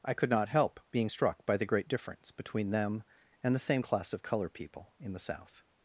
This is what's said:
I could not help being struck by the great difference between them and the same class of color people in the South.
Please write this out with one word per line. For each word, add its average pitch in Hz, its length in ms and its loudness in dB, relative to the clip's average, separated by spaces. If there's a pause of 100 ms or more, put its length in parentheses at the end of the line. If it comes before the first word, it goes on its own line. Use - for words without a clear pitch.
I 131 100 -2
could 131 160 0
not 107 200 4
help 143 300 2 (120)
being 113 180 2
struck - 380 0
by 104 120 4
the 104 80 0
great 101 240 0
difference - 420 -6
between 104 400 -4
them 107 320 0 (400)
and 127 120 2
the 127 40 0
same 131 240 2
class 107 320 -2
of 95 100 -6
color 101 260 -2
people - 520 -14
in 101 120 -8
the 92 60 -6
South. - 440 -8 (240)